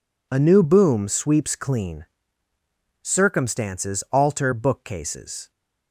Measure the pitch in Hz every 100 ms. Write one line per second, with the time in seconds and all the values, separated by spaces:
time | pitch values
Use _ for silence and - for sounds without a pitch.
0 | _ _ _ 135 151 196 151 190 185 113
1 | 101 - 147 151 - - - 123 92 78
2 | - _ _ _ _ _ _ _ _ _
3 | - - 196 - 127 - 104 92 98 98
4 | - 135 147 - 135 117 127 123 - 87
5 | 73 65 - - - _ _ _ _